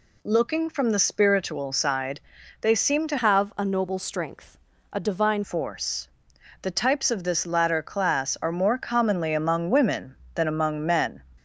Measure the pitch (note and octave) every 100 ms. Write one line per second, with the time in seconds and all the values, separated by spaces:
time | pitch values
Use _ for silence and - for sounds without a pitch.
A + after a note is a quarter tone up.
0 | _ _ G#3 A3 A#3 D#4+ D#4+ - A#3+ G#3
1 | - - G3+ G3 - D3 C#3 C3+ D3 C3+
2 | C3 D3 - - - - A3 A3 A3+ C#4+
3 | D#4+ C#4 A3 G3 G3+ - G3+ F#3+ F#3 F#3+
4 | - F#3+ D#3+ - - - _ _ _ G#3
5 | F3+ F#3 G#3+ G#3 G3+ E3+ B2 F#2+ - -
6 | - _ _ _ - - F#3+ - B3+ C#4
7 | - G#3+ F3 E3 F3 E3+ E3 E3 - G3+
8 | F#3 C#3+ C3+ - E3 F3 F#3+ B3+ - A#3+
9 | A3+ F#3 D#3+ D#3 D#3+ E3+ E3+ C4+ A3 A#2+
10 | C3 - - - D#3+ D#3 D#3 D3+ D#3 E3+
11 | B2 - - -